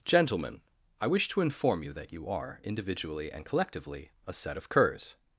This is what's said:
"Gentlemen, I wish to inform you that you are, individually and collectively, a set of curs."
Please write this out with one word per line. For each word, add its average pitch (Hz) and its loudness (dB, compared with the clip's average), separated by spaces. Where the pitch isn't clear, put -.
"Gentlemen, 117 2
I 107 0
wish 185 2
to 202 0
inform 127 2
you 71 -8
that 73 -10
you 80 -8
are, 78 -4
individually 87 -4
and 76 -12
collectively, 73 -4
a 92 -8
set - -6
of - -12
curs." - 4